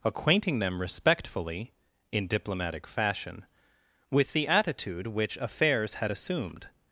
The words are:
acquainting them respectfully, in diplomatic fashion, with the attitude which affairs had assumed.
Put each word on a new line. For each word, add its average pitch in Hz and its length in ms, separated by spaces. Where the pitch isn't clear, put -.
acquainting 151 560
them 92 220
respectfully, 90 920
in 101 160
diplomatic 90 600
fashion, 101 580
with 139 240
the 151 140
attitude 135 640
which 107 300
affairs 120 580
had 104 160
assumed. 104 580